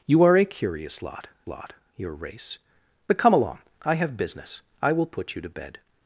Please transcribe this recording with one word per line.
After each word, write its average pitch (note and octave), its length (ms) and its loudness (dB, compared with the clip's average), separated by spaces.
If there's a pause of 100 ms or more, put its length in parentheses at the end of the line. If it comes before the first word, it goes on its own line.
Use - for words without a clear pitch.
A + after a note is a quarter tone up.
You D#3+ 160 6
are F3 120 8
a G3 100 6
curious D#2+ 580 -6
lot - 240 -12 (220)
lot - 240 -14 (240)
your E2+ 180 -8
race. D#2 440 -10 (480)
But - 100 2
come A3+ 160 6
along; A2 260 2 (240)
I D#3 120 0
have D#3+ 220 -4
business. - 460 -8 (200)
I C#3+ 100 2
will D#3+ 140 0
put - 280 -8
you F2+ 60 -8
to F2 80 -12
bed." D2 300 -12 (260)